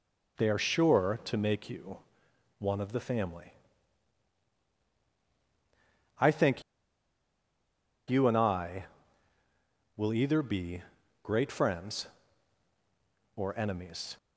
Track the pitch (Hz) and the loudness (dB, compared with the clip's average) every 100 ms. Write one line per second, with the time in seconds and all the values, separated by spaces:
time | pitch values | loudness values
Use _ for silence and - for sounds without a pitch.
0 | _ _ _ - 110 104 - - 165 117 | _ _ _ 0 0 2 0 2 6 6
1 | 92 110 - 110 104 104 - 117 92 95 | 4 -2 -4 -2 0 0 -4 -12 -12 -16
2 | _ _ _ _ _ _ 98 101 98 117 | _ _ _ _ _ _ -2 -2 -2 -6
3 | - 123 92 85 - - _ _ _ _ | -4 -2 -2 -6 -18 -20 _ _ _ _
4 | _ _ _ _ _ _ _ _ _ _ | _ _ _ _ _ _ _ _ _ _
5 | _ _ _ _ _ _ _ _ _ _ | _ _ _ _ _ _ _ _ _ _
6 | _ - 147 151 151 120 - _ _ _ | _ 2 2 4 2 2 -8 _ _ _
7 | _ _ _ _ _ _ _ _ _ _ | _ _ _ _ _ _ _ _ _ _
8 | - 131 127 113 113 92 87 92 87 - | 0 4 4 4 2 2 -4 -10 -14 -20
9 | _ _ _ _ _ _ _ _ _ - | _ _ _ _ _ _ _ _ _ -4
10 | 107 113 139 156 131 101 87 87 - _ | -2 0 2 0 0 -4 -4 -10 -14 _
11 | _ _ - 107 139 - 131 85 98 - | _ _ -2 0 0 0 0 0 -8 -10
12 | - _ _ _ _ _ _ _ _ _ | -12 _ _ _ _ _ _ _ _ _
13 | _ _ _ - 98 110 107 90 90 87 | _ _ _ -8 -6 -4 -6 -6 -10 -12
14 | - - _ | -14 -16 _